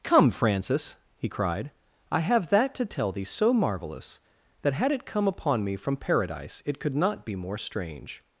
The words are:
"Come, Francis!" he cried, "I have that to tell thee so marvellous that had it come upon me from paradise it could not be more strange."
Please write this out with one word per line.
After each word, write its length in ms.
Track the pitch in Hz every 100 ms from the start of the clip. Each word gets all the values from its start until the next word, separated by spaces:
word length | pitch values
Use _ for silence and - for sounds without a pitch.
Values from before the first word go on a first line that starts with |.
"Come, 280 | - 320 143
Francis!" 640 | - 113 98 - 139 - - _
he 140 | _ 113
cried, 400 | - 92 85 139 _ _ _ _
"I 100 | 156
have 280 | 165 240 165
that 240 | 202 269
to 100 | -
tell 260 | 220 - 107
thee 120 | 95
so 300 | 98 - 214
marvellous 680 | 247 139 92 78 69 - - _ _ _ _
that 100 | 147
had 180 | 135 262
it 140 | 147
come 220 | - 208 202
upon 360 | - 156 120
me 120 | 98
from 200 | 98 -
paradise 680 | 139 - 151 90 78 71 -
it 140 | - 139
could 160 | 143
not 300 | 135 190 202
be 100 | 110
more 240 | 95 90 104
strange." 640 | - 104 85 73 69 - _ _